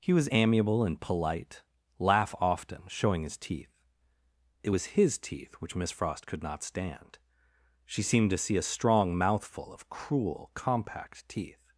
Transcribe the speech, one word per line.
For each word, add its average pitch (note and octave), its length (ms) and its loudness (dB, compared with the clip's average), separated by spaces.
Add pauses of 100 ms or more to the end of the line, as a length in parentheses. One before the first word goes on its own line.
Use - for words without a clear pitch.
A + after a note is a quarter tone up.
He F#3 120 2
was E3 160 4
amiable A2 540 4
and E2 160 -2
polite, E2 640 -4 (360)
laugh G2 420 2
often, F2+ 460 -2
showing F2 380 0
his D2 120 -10
teeth. - 460 -10 (800)
It - 80 0
was G2 180 2 (120)
his F#3+ 200 4
teeth - 380 -12
which - 200 -10
Miss F2+ 140 -2
Frost - 380 -4
could D#2 160 -8
not D2+ 200 -8
stand. - 540 -10 (680)
She - 160 -6
seemed A2 300 4
to F#2 60 0
see G2+ 200 -2
a E2 40 2
strong G#2 560 2
mouthful G2 560 -2
of - 180 -18
cruel, - 640 -4
compact - 720 -6
teeth. - 500 -12